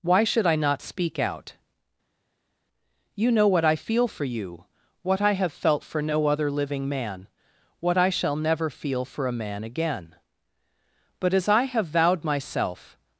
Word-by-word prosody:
Why 180 +4 +5
should 225 -3 +2
I 165 - +5
not 145 -2 +1
speak 175 -3 -4
out? - - -3 1.6
You 235 +4 +2
know 210 -3 +5
what 175 -4 +3
I 155 0 +5
feel 230 +9 +1
for 150 -9 -6
you, 95 -8 -6 0.4
what 190 +1 0
I 205 0 +4
have 185 -5 -1
felt 150 -1 +1
for 155 - -4
no 150 0 +1
other 150 0 +1
living 140 -1 -2
man, 105 -9 -5 0.5
what 175 +1 +1
I 180 +1 +5
shall 145 -5 0
never 160 0 0
feel 130 -2 -4
for 135 +1 -5
a 120 -2 -3
man 105 -1 -5
again! 115 - -4 1.0
But 185 +1 +1
as 190 +1 +2
I 220 +5 +5
have 235 -7 -1
vowed 165 +1 +3
myself 140 - -3
155 Hz, 170 wpm, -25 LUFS, 135-185 Hz, 1.6 s, Why